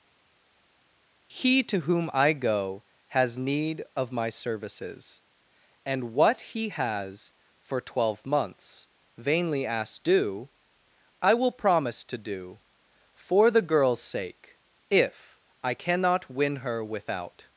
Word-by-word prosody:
He 260 Hz, 0 st, +5 dB
to 190 Hz, -, +2 dB
whom 170 Hz, -1 st, 0 dB
I 140 Hz, +3 st, +5 dB
go 105 Hz, -7 st, -2 dB, 0.2 s
has 130 Hz, -3 st, +2 dB
need 145 Hz, +5 st, -2 dB
of 130 Hz, -1 st, -2 dB
my 115 Hz, -2 st, -2 dB
services, 110 Hz, -2 st, -5 dB, 0.6 s
and 130 Hz, -3 st, -3 dB
what 220 Hz, -, +5 dB
he 225 Hz, -2 st, -2 dB
has 100 Hz, -, -4 dB, 0.3 s
for -, -, -4 dB
twelve 110 Hz, -2 st, -2 dB
months 145 Hz, -1 st, -3 dB, 0.3 s
vainly 145 Hz, +3 st, 0 dB
asked 110 Hz, -3 st, -3 dB
do, 390 Hz, +3 st, +2 dB, 0.7 s
I -, -, +7 dB
will 250 Hz, +1 st, +2 dB
promise 170 Hz, -, +2 dB
to 125 Hz, -, -6 dB
do, 95 Hz, -4 st, -9 dB, 0.5 s
for 210 Hz, +6 st, +5 dB
the 230 Hz, 0 st, +6 dB
girl's 145 Hz, -, +3 dB
sake, -, -, -4 dB, 0.3 s
if -, -, +2 dB, 0.2 s
I 125 Hz, -1 st, 0 dB
cannot 180 Hz, +2 st, +1 dB
win 145 Hz, +2 st, 0 dB
her 115 Hz, -3 st, -3 dB
without." 105 Hz, -5 st, -7 dB
135 Hz, 120 wpm, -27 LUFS, 115-175 Hz, 0.7 s, I